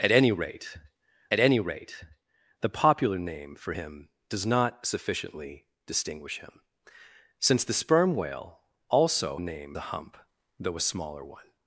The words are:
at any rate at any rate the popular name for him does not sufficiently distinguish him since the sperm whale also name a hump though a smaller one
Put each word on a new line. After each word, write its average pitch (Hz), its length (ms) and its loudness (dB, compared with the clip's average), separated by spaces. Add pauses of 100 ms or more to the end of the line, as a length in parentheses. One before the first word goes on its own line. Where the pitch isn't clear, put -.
at 104 100 2
any 127 200 8
rate - 480 -6 (500)
at 107 100 4
any 127 200 6
rate 85 460 -8 (540)
the - 100 0
popular 131 480 4
name 76 380 -8
for - 180 -8
him 76 380 -10 (200)
does 101 160 -4
not 120 400 0
sufficiently 76 840 -6 (200)
distinguish 76 520 -8
him - 200 -20 (800)
since - 240 4
the 117 100 -4
sperm 165 440 4
whale 73 420 -6 (300)
also 123 500 2
name 78 380 -8
a 78 40 -8 (120)
hump 80 240 -10 (420)
though 92 180 -4
a 85 40 -8
smaller 76 440 -6
one - 240 -20 (180)